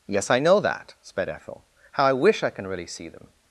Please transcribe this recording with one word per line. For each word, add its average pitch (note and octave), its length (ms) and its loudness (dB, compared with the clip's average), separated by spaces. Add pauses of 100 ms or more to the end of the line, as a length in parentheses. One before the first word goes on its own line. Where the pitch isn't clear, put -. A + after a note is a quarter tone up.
"Yes, G2 220 -2
I B2 100 4
know F3 200 4
that," - 420 -6
sped F2+ 280 -6
Ethel, - 360 -14 (280)
"how C#3+ 120 2
I C3+ 80 4
wish E3+ 300 2
I C3+ 60 -2
can G2+ 180 -10
really F2+ 200 -8
see E2 220 -14
them!" - 240 -20 (160)